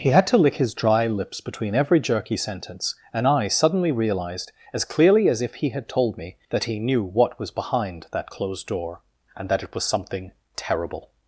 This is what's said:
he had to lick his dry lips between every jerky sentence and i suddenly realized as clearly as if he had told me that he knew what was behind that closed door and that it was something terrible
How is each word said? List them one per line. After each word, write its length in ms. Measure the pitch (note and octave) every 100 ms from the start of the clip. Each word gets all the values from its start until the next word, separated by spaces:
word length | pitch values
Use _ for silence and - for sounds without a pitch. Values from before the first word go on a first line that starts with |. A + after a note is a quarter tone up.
he 80 | C#3
had 160 | C3+ F#3
to 100 | A#3
lick 160 | D3
his 180 | - B2
dry 320 | - A2 A2
lips 360 | A#2 G#2 F#2+ -
between 340 | - - G#2+
every 240 | A2+ D3 E3+
jerky 360 | A#2 A2+ -
sentence 600 | A2 - F#2 - F#2 - - _
and 140 | A2+ B2
i 200 | C#3+ G#2
suddenly 440 | - D#3+ F#3 F3
realized 600 | A#2+ A2 F#2+ F2 F2+ - _ -
as 100 | -
clearly 460 | - - E3+ G#3+ F#3+
as 140 | A2+
if 100 | A#2+
he 160 | - C#3+
had 180 | C3+ -
told 300 | - A#2+ G2
me 200 | E2+ - _
that 140 | A2+
he 160 | - G#2+
knew 240 | A#2 C3
what 340 | F#2+ G2 A#2 -
was 120 | G#2+
behind 560 | - - B2 G2+ F2+ -
that 200 | F#2 -
closed 400 | - G2 F#2+ -
door 320 | G2 E2+ F2 _ _ _
and 140 | - F#2+
that 120 | G2
it 140 | G2+
was 80 | -
something 480 | - G#2 F#2+ F#2+ F#2 _ _
terrible 560 | - - E2+ E2+ - - _